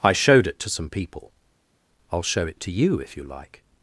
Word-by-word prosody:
I 100 -1 +6
showed 130 +6 +6
it - - -8
to 105 - -6
some 80 -6 -5
people. 90 0 -10 0.8
I'll 85 0 -2
show 85 - -1
it 80 - -13
to 95 - -7
you 165 - +1
if - - -14
you 70 - -12
like. 70 0 -17
90 Hz, 220 wpm, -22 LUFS, 80-105 Hz, 0.8 s, I